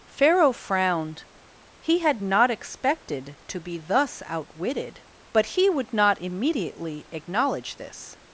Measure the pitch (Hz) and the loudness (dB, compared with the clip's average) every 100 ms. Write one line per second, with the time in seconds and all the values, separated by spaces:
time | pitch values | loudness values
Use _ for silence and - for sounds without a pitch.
0 | - - 285 359 302 240 - 190 185 170 | -20 2 4 6 4 2 -2 0 2 0
1 | 156 160 - - - - - - - 339 | -4 -10 -16 -20 -20 -20 -20 -10 0 2
2 | 330 233 196 196 247 226 - - 262 320 | 2 0 0 4 2 0 -8 -2 -2 -2
3 | - 139 139 143 - 185 170 170 156 214 | -4 -8 -8 -16 -10 -10 -8 -10 0 0
4 | 285 - - 165 151 156 190 269 120 - | 0 -4 -8 -8 -8 -6 -4 -4 -6 -12
5 | - - - 220 214 - 392 311 233 214 | -20 -20 0 2 2 2 4 2 -2 2
6 | 208 196 180 180 269 294 165 - 165 151 | 2 2 -4 -2 -2 0 -4 -6 -8 -8
7 | - 160 156 190 269 151 120 - - - | -10 -12 -4 -2 0 -2 -8 -14 -14 -14
8 | - - - | -18 -20 -20